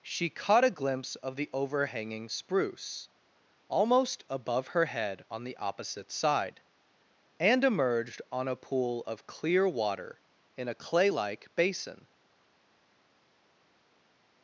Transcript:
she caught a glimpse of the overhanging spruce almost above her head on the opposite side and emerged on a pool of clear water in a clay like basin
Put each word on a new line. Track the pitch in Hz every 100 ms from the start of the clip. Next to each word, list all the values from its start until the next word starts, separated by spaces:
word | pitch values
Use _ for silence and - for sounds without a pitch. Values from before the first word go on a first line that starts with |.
she | - - 170
caught | - - 220
a | 254
glimpse | 190 135 131 131 -
of | 135
the | 131 147
overhanging | 135 135 143 139 120 110 110 113
spruce | - - 190 131 - - - - _ _ _ _ _ _
almost | 135 226 247 262 - -
above | 135 127 120 135
her | 175
head | 156 131 107 98 -
on | 113
the | 123 123
opposite | 101 - 107 - 98
side | - 151 139 95 - _ _ _ _ _ _ _ _
and | 185 254
emerged | 269 190 127 117 117 - -
on | 127 131
a | 127
pool | - 131 123 120 110
of | 113 -
clear | - 156 180 190
water | 131 104 98 87 - _ _ _
in | - 123
a |
clay | 113 - 170 202
like | 151 104 107 - -
basin | 180 180 - - - _ _ _ _ _ _ _ _ _ _ _ _ _ _ _ _ _ _ _ _ _ _ _